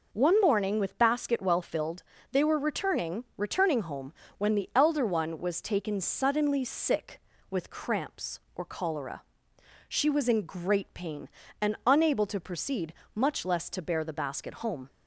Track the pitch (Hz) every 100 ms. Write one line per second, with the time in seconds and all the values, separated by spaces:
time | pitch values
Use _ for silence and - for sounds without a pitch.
0 | _ 190 285 415 392 214 196 214 196 _
1 | 233 240 - 240 190 175 - 160 156 175
2 | _ - _ 269 302 302 294 - 392 302
3 | 165 190 - - 202 - 381 254 160 139
4 | 135 - - - 208 208 190 247 311 302
5 | 226 165 160 160 175 170 - 202 208 202
6 | - - 269 285 294 277 247 - - 226
7 | - - _ _ _ 190 - - - 214
8 | 151 - - - _ - 175 - 170 156
9 | 131 - _ _ _ _ - - _ -
10 | 302 285 240 226 170 180 175 202 - -
11 | 175 147 - - - - 208 208 - 294
12 | 320 220 208 202 - 175 - 254 165 -
13 | - 208 269 - 185 170 - - 160 160
14 | 160 147 139 139 127 - 233 147 131 _